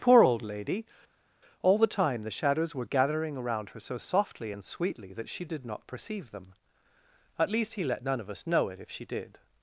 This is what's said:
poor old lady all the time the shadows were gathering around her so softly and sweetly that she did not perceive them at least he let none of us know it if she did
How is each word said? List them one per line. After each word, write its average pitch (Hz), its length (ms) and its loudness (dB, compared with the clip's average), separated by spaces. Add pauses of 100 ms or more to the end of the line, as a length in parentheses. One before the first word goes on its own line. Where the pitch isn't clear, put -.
poor 247 220 10
old 123 200 4
lady 104 440 -6 (760)
all 190 160 6
the 220 80 6
time 139 360 0
the 107 80 -4
shadows 151 440 0
were 127 100 -4
gathering 147 540 2
around 117 340 -4
her 117 80 -14
so 123 180 -8
softly 143 540 -2
and 101 140 -8
sweetly 113 500 -6
that 117 160 -8
she - 160 -8
did 147 180 -6
not 113 240 -8
perceive 151 440 -10
them 95 240 -14 (840)
at 165 120 2
least 226 240 -2
he 196 80 -4
let 127 200 -2
none 131 160 0
of 98 100 -8
us 101 160 -8
know 160 220 2
it 92 120 -8
if 92 100 -12
she - 160 -10
did 104 340 -8 (220)